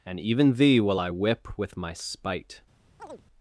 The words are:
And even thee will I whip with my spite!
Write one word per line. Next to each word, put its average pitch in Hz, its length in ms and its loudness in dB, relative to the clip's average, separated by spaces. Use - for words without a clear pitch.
And 92 140 -10
even 123 340 2
thee 131 260 6
will 101 200 2
I 90 140 -2
whip 101 480 -2
with 98 200 -6
my 85 160 -8
spite! - 680 -10